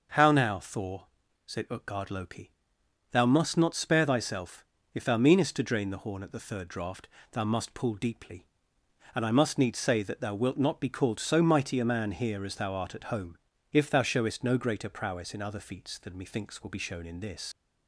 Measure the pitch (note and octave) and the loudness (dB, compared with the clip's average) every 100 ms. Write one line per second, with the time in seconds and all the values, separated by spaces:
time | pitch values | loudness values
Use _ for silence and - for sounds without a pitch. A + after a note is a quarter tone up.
0 | _ - D3+ D3 A#2 F#2+ - A#2 F#2+ F#2+ | _ 6 8 8 4 -2 -6 -8 -6 -10
1 | - _ _ _ - - G#2+ A#2 - G2+ | -14 _ _ _ -10 -10 -8 -10 -8 -8
2 | G2 F#2+ F#2 - F#2+ _ _ _ _ _ | -6 -8 -8 -14 -18 _ _ _ _ _
3 | _ B2+ B2 D3 D#3+ - E3 - - D#3+ | _ 2 6 6 4 2 2 0 2 4
4 | D3 B2 - G2 F2 - _ _ _ - | 4 0 -2 -8 -10 -16 _ _ _ -6
5 | - A2+ C3+ F#3+ D3 - - A2+ G2+ G2 | 0 4 8 8 6 -2 -2 -2 -2 -6
6 | A2 G2 G2 A2+ - G#2 F2 F#2+ F2+ F#2 | -8 -8 -10 -12 -8 -8 -8 -8 -8 -10
7 | - - - A#2+ G#2+ A2+ - - B2 G#2 | -16 -20 -8 -2 0 0 -2 -4 -4 -2
8 | A#2+ A2 - F#2 _ _ _ _ _ _ | -4 -4 -14 -16 _ _ _ _ _ _
9 | - B2+ A2+ A#2 D3+ - B2+ - - A2+ | -8 -4 2 4 4 4 2 2 0 0
10 | G2 - A2+ G2+ B2+ - C#3 D#3+ C3+ - | 0 -6 -6 0 -2 2 0 0 -6 0
11 | B2+ G#2+ - D#3+ E3 D#3 C3+ B2+ A#2 A#2+ | 0 0 0 4 6 4 2 -2 0 0
12 | G#2 F#2+ A#2+ G2+ G2 - G2+ F#2+ F2+ - | -2 -2 -4 -4 -8 -6 -4 -4 -6 -10
13 | - A2+ F2 E2 _ _ _ D3 C#3+ C#3+ | -8 -6 -8 -14 _ _ _ 2 4 2
14 | A#2+ C3 A2 - B2 B2+ B2 G#2 G#2 - | 2 0 0 -2 0 0 0 -4 -8 -6
15 | G#2 F2+ F2 G#2 G#2 G2+ - F#2 - - | -6 -6 -10 -8 -8 -8 -10 -14 -12 -14
16 | G2+ F#2 F#2+ A#2 G2+ - F2+ G2+ - F2 | -12 -12 -8 -8 -8 -12 -10 -8 -8 -8
17 | E2+ F2 G2+ E2 - - _ _ | -8 -8 -10 -10 -12 -14 _ _